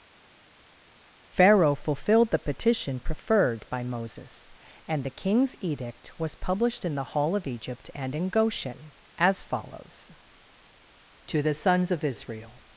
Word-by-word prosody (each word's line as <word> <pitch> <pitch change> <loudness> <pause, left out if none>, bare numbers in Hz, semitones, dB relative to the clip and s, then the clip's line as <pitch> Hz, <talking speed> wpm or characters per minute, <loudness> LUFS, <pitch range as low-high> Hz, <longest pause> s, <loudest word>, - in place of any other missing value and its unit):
Pharaoh 185 -6 +7
fulfilled 215 +12 +3
the - - +4
petition 145 - 0
preferred 155 - +1
by 125 -1 -3
Moses, 120 -3 -8 0.4
and 155 -4 -1
the 135 - -4
king's 230 - +1
edict 140 - -6
was 160 -1 -2
published 230 +4 -1
in 160 -4 -1
the 135 +1 -6
hall 150 +5 +1
of 200 -7 -2
Egypt 125 0 -7
and 130 0 -5
in 180 +4 -1
Goshen, 180 - -1 0.3
as 185 +3 +4
follows: - - -8 1.1
"To 155 - 0
the 150 0 +1
sons 180 +3 +3
of 165 -3 -1
Israel! 115 -3 -6
155 Hz, 130 wpm, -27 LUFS, 130-190 Hz, 1.1 s, Pharaoh